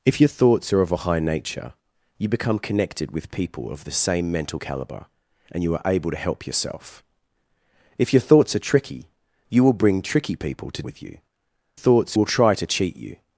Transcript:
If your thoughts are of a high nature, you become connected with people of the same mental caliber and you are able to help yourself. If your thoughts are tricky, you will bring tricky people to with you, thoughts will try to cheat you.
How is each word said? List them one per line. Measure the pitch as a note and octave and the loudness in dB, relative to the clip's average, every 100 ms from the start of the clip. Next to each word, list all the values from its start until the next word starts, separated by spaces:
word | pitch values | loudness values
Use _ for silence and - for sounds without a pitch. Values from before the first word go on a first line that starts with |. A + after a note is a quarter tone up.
If | - - | 2 4
your | D3 | 2
thoughts | - B2+ A2+ - | 4 4 4 2
are | G2 | 0
of | F2+ | 2
a | F2 | 0
high | F2 E2+ | 0 0
nature, | D#2+ D#2+ - - B1 - _ _ _ _ | 0 -4 -6 -12 -14 -18 _ _ _ _
you | G#2+ | -4
become | A2+ A#2+ G#2+ | -2 -2 -2
connected | - G#2 F#2+ - D2+ | -2 -2 -2 -4 -6
with | D#2 - | -8 -8
people | - F2 - A1+ | -8 -6 -8 -10
of | C#2+ | -10
the | D2 | -6
same | - - F2 F2 | -2 0 0 -2
mental | E2+ D2+ D#2+ | -4 -6 -8
caliber | - C2+ - - - _ _ _ _ | -8 -8 -8 -12 -16 _ _ _ _
and | F2 | -4
you | E2+ | -2
are | E2 F#2+ | -2 0
able | F#2+ D#2+ | 0 -2
to | D2+ F2+ | -4 -4
help | - - | -6 -6
yourself. | - - - - - _ _ _ _ _ _ _ _ _ - | -6 -6 -10 -16 -20 _ _ _ _ _ _ _ _ _ -4
If | B2 | 2
your | C3 | 2
thoughts | - D3+ - G2+ | 6 6 6 -2
are | |
tricky, | - C#3 - B1+ - _ _ _ _ | 0 0 0 -16 -16 _ _ _ _
you | A#2 | 4
will | C3 | 4
bring | G#2+ G#2+ F#2+ | 4 2 2
tricky | - D3+ - - | 0 -2 -2 -6
people | D2+ C2 - | -6 -8 -10
to | - | -10
with | C2+ - | -12 -12
you, | - - _ _ _ _ _ | -18 -18 _ _ _ _ _
thoughts | - C3 A#2+ - G#2+ | -2 4 4 4 0
will | G#2 | 0
try | - A2+ F#2+ | 4 4 2
to | - | -2
cheat | - F#2+ - | -2 -4 -4
you. | A1+ - _ | -16 -16 _